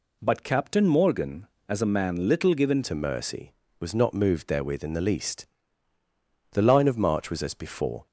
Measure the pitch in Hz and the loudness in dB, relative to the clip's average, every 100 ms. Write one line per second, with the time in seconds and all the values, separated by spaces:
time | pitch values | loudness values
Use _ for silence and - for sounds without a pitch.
0 | _ _ 113 117 - 135 - 208 202 147 | _ _ -2 -2 0 -2 0 2 4 4
1 | 185 117 71 71 104 _ - 101 107 101 | 2 0 -6 -8 -16 _ -6 -2 0 2
2 | 92 87 92 165 185 151 139 139 120 78 | 0 0 0 2 2 2 2 0 -2 -4
3 | 73 62 - - - _ _ _ 85 107 | -2 -4 -6 -12 -14 _ _ _ -6 0
4 | 120 98 101 82 - 73 69 71 76 82 | 0 2 2 0 -2 -4 -2 -6 -4 -2
5 | 95 76 - - - _ _ _ _ _ | -2 -2 -6 -12 -18 _ _ _ _ _
6 | _ _ _ _ _ - 110 139 143 117 | _ _ _ _ _ 2 6 6 4 2
7 | 92 76 - 80 73 - 78 - 67 57 | 0 0 -4 -6 -6 -8 -14 -6 -6 -6
8 | - | -12